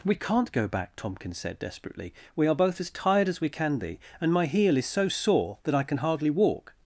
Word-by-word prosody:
"We 205 +2 +2
can't 240 +5 0
go 115 -5 0
back," 90 -2 -5
Tompkins 95 -4 -9
said - - -8
desperately, - - -10 0.2
"we 155 -1 +3
are 155 - +3
both 185 0 +2
as 175 - -5
tired 195 +1 +2
as 180 -1 -4
we 155 - -1
can 155 -1 -1
be, 85 -6 -8 0.2
and 165 -1 +2
my 175 -1 +3
heel 195 +2 +4
is 130 -2 0
so 195 -1 +1
sore 210 +3 +1
that 150 -3 -1
I 140 - +3
can 145 0 -3
hardly 155 -1 0
walk. 205 +7 +1
160 Hz, 235 wpm, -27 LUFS, 140-190 Hz, 0.2 s, heel